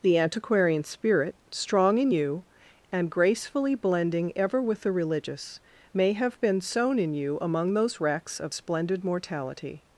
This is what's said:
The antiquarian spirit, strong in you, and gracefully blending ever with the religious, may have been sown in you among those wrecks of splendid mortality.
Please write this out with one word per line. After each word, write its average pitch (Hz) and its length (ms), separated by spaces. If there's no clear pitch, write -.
The 175 160
antiquarian 165 640
spirit, 185 520
strong 202 480
in 269 100
you, 160 380
and 175 180
gracefully 233 640
blending 170 600
ever 196 260
with 220 180
the 196 120
religious, 156 640
may 190 200
have 240 280
been 190 200
sown 240 380
in 160 160
you 143 260
among 170 320
those 220 260
wrecks 151 400
of 147 160
splendid 175 520
mortality. 151 800